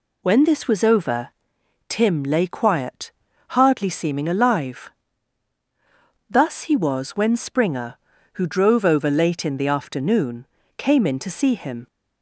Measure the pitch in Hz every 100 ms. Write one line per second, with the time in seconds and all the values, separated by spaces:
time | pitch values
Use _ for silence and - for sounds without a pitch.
0 | _ _ 180 226 311 302 - 196 220 226
1 | 151 120 120 _ _ _ _ _ _ -
2 | 220 160 139 156 180 - 220 160 127 _
3 | - _ _ _ _ 247 269 262 196 -
4 | 156 143 151 185 247 196 131 123 - _
5 | _ _ _ _ _ _ _ _ _ _
6 | _ _ _ 240 311 - - 285 156 131
7 | 135 - 220 233 - - 208 131 120 -
8 | _ _ _ - 180 185 196 233 190 156
9 | 147 143 170 170 156 135 139 143 - 143
10 | 139 226 131 120 - _ _ - - 294
11 | 175 131 196 - 269 240 135 120 120 _
12 | _ _